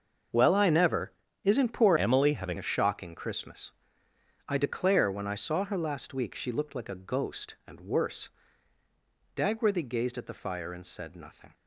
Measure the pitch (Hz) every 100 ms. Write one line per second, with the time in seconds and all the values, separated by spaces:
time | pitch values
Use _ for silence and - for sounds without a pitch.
0 | _ _ _ 117 135 196 202 156 180 101
1 | 95 _ _ _ 196 233 247 - 214 170
2 | 98 131 147 143 90 85 - - 104 101
3 | 87 82 - - - - - _ _ _
4 | _ _ _ _ - 139 139 - 185 196
5 | 104 98 101 104 - 156 190 196 156 139
6 | - 131 110 - - 117 151 127 113 92
7 | 95 131 107 - - - - 80 90 139
8 | 147 - - _ _ _ _ _ _ _
9 | _ _ _ - 160 220 214 185 131 117
10 | 120 123 - 110 101 90 85 90 85 -
11 | 82 87 76 - - _